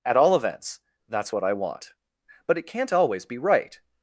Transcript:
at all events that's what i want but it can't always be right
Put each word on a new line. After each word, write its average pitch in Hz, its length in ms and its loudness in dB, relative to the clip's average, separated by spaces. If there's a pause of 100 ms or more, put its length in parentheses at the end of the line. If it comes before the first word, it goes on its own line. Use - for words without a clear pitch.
at 120 140 2
all 170 180 6
events - 440 -4 (280)
that's 107 260 -6
what 101 120 -2
i 98 100 0
want 98 400 -8 (540)
but 170 100 2
it 165 100 -10
can't 226 260 -6
always 131 320 0
be 120 120 -12
right 156 420 0 (240)